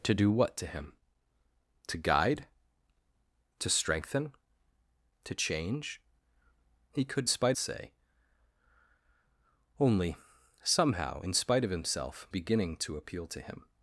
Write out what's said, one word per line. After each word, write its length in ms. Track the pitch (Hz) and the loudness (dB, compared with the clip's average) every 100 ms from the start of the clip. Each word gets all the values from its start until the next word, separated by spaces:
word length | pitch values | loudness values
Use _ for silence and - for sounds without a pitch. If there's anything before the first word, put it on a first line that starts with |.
To 100 | - | 2
do 180 | 101 104 | 4 4
what 260 | 110 120 - | 4 2 0
to 80 | |
him? 280 | 90 76 73 _ _ _ _ _ _ _ _ _ - | -8 -8 -10 _ _ _ _ _ _ _ _ _ -10
To 100 | 85 | -4
guide? 500 | 80 73 95 147 - _ _ _ _ _ _ _ _ _ _ _ | 2 4 4 0 -6 _ _ _ _ _ _ _ _ _ _ _
To 100 | 92 | 0
strengthen? 640 | - - 80 - 139 151 - _ _ _ _ _ _ _ _ | 0 2 -2 0 -2 -2 -10 _ _ _ _ _ _ _ _
To 100 | - | -10
change? 680 | - - 78 82 139 147 - _ _ _ _ _ _ _ _ _ | -4 -2 -2 -2 -4 -6 -12 _ _ _ _ _ _ _ _ _
He 120 | - | -4
could 240 | 135 - 123 | -2 0 -2
spite 300 | - 123 131 | 2 2 2
say. 360 | - - - _ _ _ _ _ _ _ _ _ _ _ _ _ _ _ _ _ _ - | -4 -8 -12 _ _ _ _ _ _ _ _ _ _ _ _ _ _ _ _ _ _ 2
Only, 380 | 135 101 87 80 - - _ _ | 4 6 2 -4 -16 -20 _ _
somehow, 580 | - - 156 98 69 67 | 0 2 4 2 -4 -4
in 140 | 92 | -2
spite 300 | 95 - 123 | -2 2 2
of 60 | 117 | 2
himself, 580 | 87 78 - 65 - - | -2 -4 -4 -6 -10 -6
beginning 480 | 95 82 113 87 78 | -6 0 0 0 -4
to 180 | - 76 | -8 -8
appeal 300 | - 87 82 | -8 -10 -8
to 120 | - | -12
him. 240 | - - - _ | -12 -14 -16 _